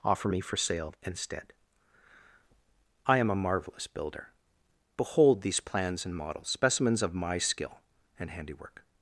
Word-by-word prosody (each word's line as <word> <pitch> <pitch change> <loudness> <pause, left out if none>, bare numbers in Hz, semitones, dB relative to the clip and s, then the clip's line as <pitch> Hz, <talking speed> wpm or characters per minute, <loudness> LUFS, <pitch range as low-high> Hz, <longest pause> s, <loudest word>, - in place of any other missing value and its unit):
"Offer - - +1
me 95 -2 0
for - - -6
sale 80 -1 0
instead. 90 -2 -7 1.5
I 130 0 +7
am 115 -3 +3
a 100 - +1
marvelous 95 -1 -2
builder. - - -9 0.7
Behold 140 -9 +6
these 95 -2 +1
plans 90 -3 -3
and 90 -1 -6
models, 75 -2 -7
specimens 125 -4 +3
of 90 -4 -1
my 90 -1 -2
skill - - -1 0.4
and - - -8
handiwork." 75 -3 -13
95 Hz, 140 wpm, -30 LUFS, 85-110 Hz, 1.5 s, I